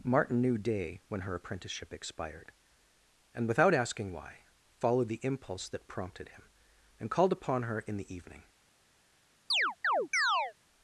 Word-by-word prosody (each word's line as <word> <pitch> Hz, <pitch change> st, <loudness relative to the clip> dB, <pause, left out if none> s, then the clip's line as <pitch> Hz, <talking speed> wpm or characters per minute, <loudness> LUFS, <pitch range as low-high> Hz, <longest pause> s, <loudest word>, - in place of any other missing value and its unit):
Martin 125 Hz, -1 st, +3 dB
knew 125 Hz, -1 st, +3 dB
day 100 Hz, -4 st, -3 dB
when 105 Hz, -3 st, -4 dB
her 95 Hz, -1 st, -5 dB
apprenticeship 90 Hz, -, -9 dB
expired, -, -, -10 dB, 0.8 s
and 120 Hz, -1 st, -2 dB
without 140 Hz, +11 st, +7 dB
asking 120 Hz, -, 0 dB
why, 85 Hz, -, -13 dB, 0.4 s
followed 120 Hz, 0 st, +3 dB
the 115 Hz, -, -4 dB
impulse 130 Hz, -8 st, -4 dB
that -, -, -10 dB
prompted -, -, -10 dB
him, -, -, -21 dB, 0.6 s
and 110 Hz, -, -8 dB
called 185 Hz, +3 st, +5 dB
upon 130 Hz, -9 st, 0 dB
her 110 Hz, -2 st, -3 dB
in 105 Hz, -1 st, -7 dB
the 95 Hz, -1 st, -10 dB
evening. 80 Hz, -4 st, -15 dB
115 Hz, 135 wpm, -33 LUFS, 95-125 Hz, 0.8 s, without